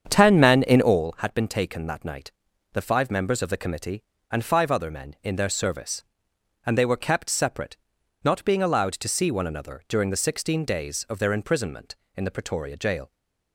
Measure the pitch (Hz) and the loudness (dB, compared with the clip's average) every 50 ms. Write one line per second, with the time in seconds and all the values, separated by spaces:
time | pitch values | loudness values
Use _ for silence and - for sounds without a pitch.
0 | _ - - - 202 214 202 165 139 127 127 131 131 - 123 131 - 117 101 85 | _ 0 6 8 8 8 10 8 8 8 8 6 6 6 6 6 8 6 4 4
1 | 78 82 - - - 107 _ 113 113 101 - 110 95 90 - 85 82 80 78 - | 2 -2 -6 -6 -6 -4 _ -2 -4 -2 -2 -4 -4 -4 -4 -8 -6 -6 -8 -8
2 | - 85 73 69 - - _ _ _ _ _ _ _ _ - 107 - - 113 123 | -8 -10 -10 -10 -14 -18 _ _ _ _ _ _ _ _ -8 -6 -2 0 0 0
3 | 139 127 101 95 95 95 123 - 98 87 98 - - 92 82 76 - 87 95 107 | 0 0 -2 -2 0 0 -2 -2 -2 -4 -4 -4 -4 -6 -6 -4 -6 -8 -8 -10
4 | _ _ _ _ _ _ - 117 113 - 165 165 170 143 135 113 82 80 78 - | _ _ _ _ _ _ -4 -4 0 2 2 2 2 2 0 -2 -2 -6 -10 -12
5 | - 71 - _ - 107 95 92 101 95 - - - 98 82 65 - - - - | -12 -14 -18 _ -6 -4 -2 -2 -2 -2 -2 -2 -2 -2 -4 -4 -8 -10 -10 -10
6 | _ _ _ _ _ _ _ _ _ _ _ _ _ 120 117 120 123 120 123 - | _ _ _ _ _ _ _ _ _ _ _ _ _ 0 2 2 2 2 0 -2
7 | - - 160 - - - - - 147 127 _ - 71 - - _ _ _ _ _ | 0 -2 -2 -2 -2 -4 -2 -2 -2 -2 _ -8 -10 -10 -12 _ _ _ _ _
8 | _ _ _ _ - 143 175 - - 214 196 190 190 175 151 113 98 95 92 - | _ _ _ _ 0 0 0 0 0 0 0 0 0 0 2 2 0 0 -4 -6
9 | - - - - 185 175 120 95 90 82 76 76 69 - 67 - _ _ - 107 | -6 -6 -2 0 0 0 0 -2 -2 -4 -6 -8 -10 -12 -14 -16 _ _ 0 0
10 | 101 98 95 - - - - - - - 160 160 156 131 101 82 73 73 73 - | 0 0 0 -2 -2 -4 -4 -4 -4 -2 -2 -2 -2 -2 -4 -4 -4 -6 -8 -8
11 | - _ 113 95 104 101 104 107 - - 165 143 117 82 67 57 - _ - _ | -8 _ -4 -2 0 0 0 -2 0 -2 -2 -2 -2 -6 -8 -10 -16 _ -20 _
12 | _ _ _ - 95 95 - - - - 98 82 73 69 71 76 - 107 92 76 | _ _ _ -6 -6 -4 -4 -6 -6 -4 -6 -6 -6 -8 -8 -4 -2 -2 -2 -4
13 | 64 _ _ _ _ _ _ _ _ _ | -8 _ _ _ _ _ _ _ _ _